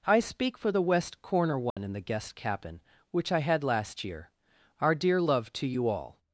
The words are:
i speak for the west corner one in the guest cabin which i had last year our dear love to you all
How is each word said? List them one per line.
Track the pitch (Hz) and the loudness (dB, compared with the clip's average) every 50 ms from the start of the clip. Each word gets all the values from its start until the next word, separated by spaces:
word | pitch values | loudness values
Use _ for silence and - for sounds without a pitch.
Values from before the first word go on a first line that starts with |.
| _ | _
i | - 208 233 | 4 4 4
speak | 226 - - - 254 254 240 | 4 0 -4 -4 -4 -4 -4
for | - - 220 | -2 -4 0
the | 190 202 | 0 2
west | 180 175 180 175 170 - - _ | 2 4 2 2 2 -2 -14 _
corner | - - 196 175 170 165 147 131 | -6 0 0 2 2 2 0 0
one | 120 120 - 98 101 | -2 -4 -4 -4 -6
in | 98 | -6
the | 98 104 | -6 -6
guest | 92 - 113 107 - - - | -4 -4 -4 -4 -4 -8 -16
cabin | - - 113 101 - - 82 82 82 _ _ _ _ _ _ | -6 -4 -4 -4 -4 -6 -14 -14 -14 _ _ _ _ _ _
which | - 175 170 - 185 | -4 -4 -2 0 -2
i | 160 | 0
had | 139 165 160 156 139 | 2 2 0 2 2
last | 135 120 110 104 - - - | 0 0 0 0 -4 -10 -10
year | - 98 85 78 80 _ _ _ _ _ _ _ _ _ _ _ | -10 -8 -10 -10 -14 _ _ _ _ _ _ _ _ _ _ _
our | 143 151 160 | 2 2 2
dear | 147 175 180 180 185 | 4 2 2 4 4
love | 175 156 139 123 113 - | 4 4 2 2 2 -4
to | - - 147 | -8 -6 -4
you | 131 123 123 120 117 | -2 -2 0 0 0
all | 104 85 69 60 - _ _ _ | 0 -2 -6 -10 -16 _ _ _